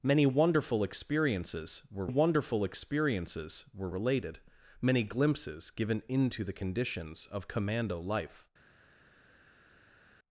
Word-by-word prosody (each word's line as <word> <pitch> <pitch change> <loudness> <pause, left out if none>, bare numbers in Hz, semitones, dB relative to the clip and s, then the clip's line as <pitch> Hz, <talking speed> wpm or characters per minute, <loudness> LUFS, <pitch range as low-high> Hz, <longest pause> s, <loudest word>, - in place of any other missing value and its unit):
Many 140 +2 +6
wonderful 145 -4 +4
experiences 100 - -1
were 95 -1 -5
wonderful 145 - +3
experiences 125 - -2
were 95 -2 -6
related, 120 +8 -1 0.4
many 125 -1 +4
glimpses 140 +7 0
given 110 -1 -2
into 130 -5 +1
the 95 - -6
conditions 95 -5 -3
of 100 -2 -8
commando 105 -3 -2
life. 100 +6 -5
115 Hz, 100 wpm, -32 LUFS, 95-140 Hz, 0.4 s, Many